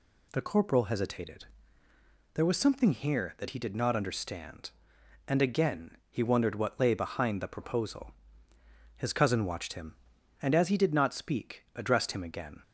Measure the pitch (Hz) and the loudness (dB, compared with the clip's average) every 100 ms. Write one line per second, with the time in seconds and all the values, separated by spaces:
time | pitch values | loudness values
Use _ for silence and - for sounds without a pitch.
0 | _ _ _ 135 - 208 202 131 104 104 | _ _ _ -6 2 2 4 2 2 -2
1 | 95 - 85 - - - - _ _ _ | -2 -4 -12 -12 -20 -20 -20 _ _ _
2 | _ _ _ - 165 185 277 269 226 120 | _ _ _ 0 2 4 4 6 2 2
3 | 143 139 87 - - 123 113 104 120 117 | 0 0 -2 -6 -8 -6 -6 0 0 2
4 | 95 - - 92 76 - - _ _ _ | -2 -6 -8 -10 -12 -14 -18 _ _ _
5 | - - - 135 135 120 160 85 82 - | -20 -20 -2 2 2 2 0 0 -12 -18
6 | _ - 117 123 113 104 107 - 127 107 | _ -2 2 4 2 0 -4 2 2 2
7 | 95 - 120 98 92 - - 120 107 - | -2 0 -2 -2 -6 -8 -4 -4 -4 -8
8 | - - - - _ - - - - - | -14 -16 -20 -20 _ -20 -20 -20 -20 -8
9 | 123 - 139 117 98 85 - - 80 - | -6 2 2 4 0 -4 -8 -10 -12 -18
10 | - _ _ _ 143 156 175 196 190 147 | -20 _ _ _ 2 2 4 2 2 2
11 | 139 - - 135 - - _ - 107 120 | 0 -2 -4 -4 -6 -20 _ -8 2 2
12 | - 101 85 90 78 76 _ | 2 -6 -8 -8 -12 -16 _